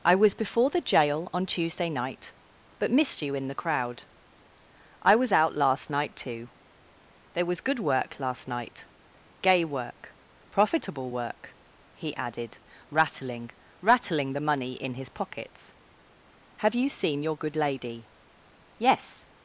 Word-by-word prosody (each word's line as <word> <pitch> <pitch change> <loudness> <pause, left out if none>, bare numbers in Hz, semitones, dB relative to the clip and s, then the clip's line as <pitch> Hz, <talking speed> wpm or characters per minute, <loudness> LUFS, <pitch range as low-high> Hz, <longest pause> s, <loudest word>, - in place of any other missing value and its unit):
I 175 +1 +7
was 205 +1 +6
before 235 +5 +1
the 355 - +1
jail 155 - +3
on 180 +1 -1
Tuesday 175 -1 0
night, 130 -5 -4 0.5
but - - +1
missed 270 - +3
you 140 -2 -2
in 135 -1 -4
the 140 - -6
crowd. 125 -7 -2 1.0
I 195 - +9
was 240 +1 +3
out 160 -3 +5
last 140 0 +2
night, 145 +1 -1
too. 120 -1 -6 0.8
There 175 - +1
was 175 -1 -2
good 275 +1 0
work 140 - 0
last 130 -2 -3
night 120 -2 -6 0.6
gay 185 -3 +6
work 135 -6 -7 0.4
profitable 195 - +1
work' 120 -1 -7 0.4
he - - -5
added, 120 -1 -6 0.3
rattling 130 -6 0 0.3
rattling 175 - +4
the 145 +2 -3
money 130 -4 0
in 130 -1 -6
his 135 -1 -7
pockets. - - -9 0.8
'Have 215 +2 +2
you' 260 +3 +2
'Seen 145 -1 0
your 155 -1 -1
good 155 0 -5
lady? 120 -7 -2 0.7
Yes. - - +2
150 Hz, 140 wpm, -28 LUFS, 130-180 Hz, 1.0 s, I